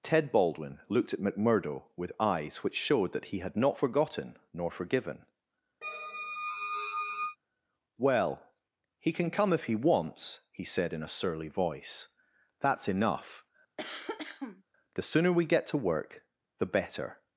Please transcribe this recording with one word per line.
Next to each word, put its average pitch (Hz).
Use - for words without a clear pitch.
Ted 156
Baldwin 78
looked -
at -
McMurdo 95
with 90
eyes 85
which 101
showed 101
that -
he 98
had 92
not 131
forgotten 127
nor 85
forgiven. 90
"Well, 113
he 160
can 170
come 202
if 160
he 113
wants," 107
he 92
said 87
in 80
a 76
surly 80
voice. 78
"That's -
enough. 95
The -
sooner 175
we 170
get 156
to -
work 87
the 101
better." 90